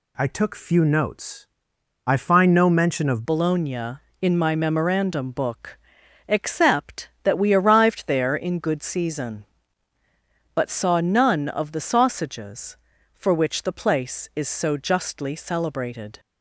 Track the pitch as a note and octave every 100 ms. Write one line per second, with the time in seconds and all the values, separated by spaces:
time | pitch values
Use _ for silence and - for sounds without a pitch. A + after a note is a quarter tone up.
0 | _ - C3+ - G#3 - - E3+ D#3 D#3
1 | A2 - - - _ _ _ _ _ _
2 | - C3+ - F3 F#3 F3 F3+ E3+ E3+ -
3 | D3 A#2 A#2 D#3+ E3+ F3+ D3+ B2 A#2 C3+
4 | _ _ F#3 F3 D#3+ D#3+ D#3+ D#3+ E3 F#3+
5 | G3 E3 C3 B2 B2+ A#2 - - _ _
6 | _ _ - G#3 - - D#4+ D3 - -
7 | - _ - E3 G#3 G3 G3 A3 A3+ -
8 | - C3+ B2+ D3 F3+ F3 D#3+ D#3 - F#3
9 | E3+ D3 B2 G#2 G#2 _ _ _ _ _
10 | _ _ _ _ _ - - - F#3 E3+
11 | F3 G#3+ C4 E3 C#3+ - D3+ D#3 - A#3+
12 | B3+ - D3+ - G2+ G#2 - - _ _
13 | _ _ G3+ E3 D#3 - F#3+ - A3+ D3
14 | B2+ - - - C#3+ - D#3+ C#3+ - F#3
15 | - - C#3 D#3 - E3+ E3 C#3 B2 A#2+
16 | G#2+ - _ _